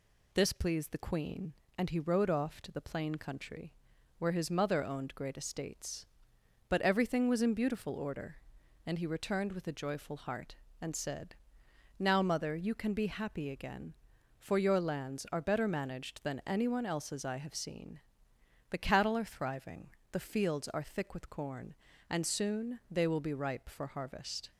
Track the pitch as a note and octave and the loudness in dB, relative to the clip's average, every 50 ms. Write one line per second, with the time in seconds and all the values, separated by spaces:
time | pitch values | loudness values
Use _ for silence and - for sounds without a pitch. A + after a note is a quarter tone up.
0 | _ _ _ _ _ _ _ F3+ G3 - - _ - F3 E3 D#3+ D3+ - - - | _ _ _ _ _ _ _ 4 4 4 2 _ 0 0 0 0 -2 -4 -8 -8
1 | - - F3+ D#3+ D3 - - - F#3+ E3 - - _ _ _ - F#3 E3 E3 E3+ | -4 -2 -2 -2 -2 -4 -6 -6 -8 -8 -10 -14 _ _ _ -2 -2 0 0 0
2 | D3 E3 E3+ F#3+ G#3 F#3+ E3 D3 C#3+ D#3 - - - - - D3 - - - D#3+ | 2 4 4 4 4 4 4 2 0 -2 -6 -12 -16 -8 -8 -8 -8 -4 -4 -2
3 | D#3 D#3 D#3 D3+ - - C3+ C3+ - - - E3 E3+ D#3+ - - _ - - _ | -2 -2 -4 -4 -6 -8 -8 -8 -8 -10 -10 -12 -12 -14 -16 -20 _ -20 -20 _
4 | - _ _ - E3+ E3+ F3 F3 D#3+ - F3 F3 G3+ G3+ G3 D3+ - A#2+ C#3 C3+ | -20 _ _ 0 0 2 2 2 2 2 4 2 4 6 4 4 4 0 -2 -4
5 | C3+ C3+ - - C#3 C3+ - - - - - D#3+ C#3 - - - - - - - | -4 -6 -6 -6 -6 -6 -4 -6 -8 -6 -6 -6 -6 -6 -8 -10 -10 -10 -10 -10
6 | - _ _ - - _ _ _ _ _ _ _ _ _ F3+ F3 - F#3 F#3+ A3+ | -12 _ _ -20 -20 _ _ _ _ _ _ _ _ _ 2 6 6 6 6 6
7 | B3 - - B3 B3 B3 B3 A3 A#3 A#3+ A3 G#3 A#3 C4 A#3+ - - D3 C3+ - | 4 4 4 4 4 4 4 4 4 4 4 4 2 2 0 0 -2 -4 -4 -2
8 | C#3+ C#3+ C3+ - A#2+ - D#3 - - - - - - - - - - D#3+ E3 E3+ | -2 -4 -4 -4 -8 -10 -12 -16 -20 -20 -20 -20 -20 -20 -20 -12 -4 -4 -2 -2
9 | E3+ D#3 D#3+ D#3 - - G#3+ F#3+ G3+ G3+ F#3+ F#3 - E3+ C#3+ - - C#3+ D3 D3 | 0 -2 -2 -4 -2 -2 0 0 0 -2 -4 -4 -6 -6 -6 -4 -4 -4 -4 -4
10 | - - D3+ C#3+ - - B2 A#2+ C3+ - - - - - - - D#3+ D#3+ D3+ - | -6 -8 -10 -8 -6 -6 -6 -6 -8 -12 -16 -20 -20 -20 -12 -8 -6 -6 -4 -4
11 | - - C#3+ D3 - - - - - - - - - - - - - - - - | -4 -4 -6 -6 -10 -12 -14 -20 -20 -20 -20 -20 -20 -20 -20 -20 -20 -20 -6 0
12 | F#3+ F#3+ F#3+ F#3+ F#3+ F3+ E3+ D3+ D3+ D3+ D3+ E3 F3 G#3+ A3+ - - G#3+ G3+ G#3 | 4 6 6 6 6 4 4 2 2 0 -2 0 0 -2 -2 0 0 0 2 2
13 | G#3+ F#3 - - G#3+ G#3 - F3 D3 C#3 C3+ - - C3 B2+ C3+ C#3 D#3+ - - | 0 0 0 -4 -6 -4 -4 -4 -4 -4 -6 -6 -8 -8 -8 -8 -10 -12 -14 -16
14 | - - - - _ _ - _ - - G3+ G3 F#3+ G3 G3 F#3 E3+ D#3+ D3 C#3 | -20 -20 -20 -20 _ _ -20 _ -2 2 2 4 6 6 6 6 4 2 0 0
15 | C3+ C3 C3+ C3+ - - - E3+ D3+ - G3+ A3+ A3+ G#3 F3 D3 C#3 C3 C3 C3 | -2 -4 -6 -6 -4 -2 -2 0 2 2 4 4 4 2 2 0 0 -2 -4 -6
16 | C3+ - - - - D3 C#3 B2+ - - G3 G3+ A#3 B3 A#3+ B3 A#3+ G3+ E3 D3 | -6 -8 -12 -4 -4 -4 -4 -2 -2 0 2 2 2 2 2 0 0 0 -2 -2
17 | - - D3+ C3+ C3 C3+ B2+ C3 D3 D#3 - - - - - - - - - D#3 | -2 -4 -6 -4 -4 -4 -4 -4 -6 -6 -6 -6 -6 -6 -8 -12 -12 -12 -14 -16
18 | - - _ _ _ _ _ _ - _ _ _ _ _ - F3 - - G#3+ F#3+ | -18 -20 _ _ _ _ _ _ -20 _ _ _ _ _ -6 -2 4 6 6 8
19 | G#3 A3 A3 A3+ G#3+ - - - C#3 C3 C3+ C3+ - - E2+ - - - - _ | 8 6 2 0 -2 -4 -6 -4 -2 -2 -2 -4 -8 -10 -12 -12 -14 -18 -20 _
20 | _ _ - F3+ - - - A3 G3+ F3 D3+ D3 - - - D#3 D3 - - - | _ _ -6 -6 -6 0 2 2 4 4 2 0 -2 -2 -4 -4 -4 -2 -4 -6
21 | F#3 - - E3+ - - - - D3 C#3 C3 B2 - - - _ - - - - | -6 -4 -8 -12 -12 -10 -8 -6 -6 -6 -6 -8 -10 -12 -14 _ -20 -20 -20 -20
22 | - _ - E3+ D#3+ - - - G#3 G#3 G#3+ G#3+ A3+ A#3+ B3 A#3 _ - E3 F3 | -6 _ 0 0 2 2 2 2 2 2 2 0 -2 -4 -6 -8 _ -2 2 4
23 | E3+ E3 D#3+ D#3 C#3+ D#3 D3 C3 C#3+ C#3 C3 - _ - - - C#3+ C#3+ - C#3+ | 4 4 4 2 0 -2 -2 0 0 -2 -2 -4 _ -14 -8 -8 -8 -6 -4 -6
24 | C3+ C3 - - - - - - - - _ | -6 -6 -8 -12 -10 -8 -8 -8 -8 -10 _